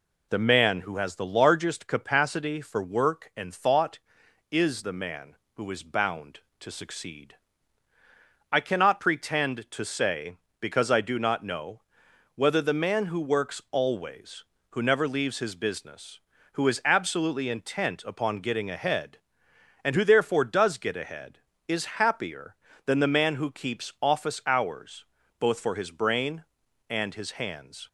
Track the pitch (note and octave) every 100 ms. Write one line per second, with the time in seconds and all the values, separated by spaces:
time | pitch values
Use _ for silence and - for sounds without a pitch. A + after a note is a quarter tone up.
0 | _ _ _ G#2 A2+ B2 A2+ F#2 G#2 G2
1 | F#2+ - F#2 G#2 C#3 E3 E3+ - - -
2 | - C#3 D3 D#3+ D3+ D3+ C#3+ G#2+ F2+ G#2
3 | C#3+ D#3+ - - F2+ - B2+ C#3 D#3+ -
4 | _ _ _ _ _ D#3 E3+ A2+ G2+ F#2
5 | F#2 D2 C#2 _ _ - G2+ F2+ D#2+ G#2
6 | G2+ D#2+ D2 - _ _ - - E2+ -
7 | F2+ D2 C#2+ - _ _ _ _ _ _
8 | _ _ _ _ _ D3 - F#3 F#3+ G3
9 | F3+ D#3 - D3+ C#3+ A#2+ - - G#2+ -
10 | A2 D#2+ D#2+ F2+ _ _ A2 C3 A#2 A#2
11 | G#2+ B2 A2+ A2+ G2+ E2+ D#2+ G#2+ _ _
12 | _ _ _ - C#3+ D#3 D3 D3+ E3+ G#3+
13 | F#3+ E3+ C#3+ C#3+ C#3 - _ C3 C3 A2
14 | D#2+ C2+ - - _ _ _ B2 A#2+ C3+
15 | D3 C3+ C#3 - A#2 F2+ A2 F#2 D2 D2
16 | - - _ _ _ - C#3 B2 C#3+ F#3
17 | F3+ E3+ D#3+ C3+ B2+ A2+ - - E3+ -
18 | - - A2+ G#2 G2+ A2+ G2+ F2+ F3+ A#2
19 | D2 - _ _ _ _ _ _ C#3+ C#3+
20 | G#3 A3 - E3+ A2 F#3 G#3+ C#3+ G#2 F2
21 | D#2+ D2+ C2+ _ _ _ - E3 - -
22 | A3 A3 F2+ C#2 - _ _ - - C#3
23 | C#3+ D3 D#3 C#3 D3+ - C3 A#2 - -
24 | C#3 D3 D#3 - - B2+ G2 C#2 - -
25 | _ _ _ _ A#2+ A2+ A2 G2 F2 E2
26 | A2 A#2 C3+ D#3+ _ _ _ _ _ A2+
27 | G#2 G#2+ G2+ - A2+ D#2 C2+ - -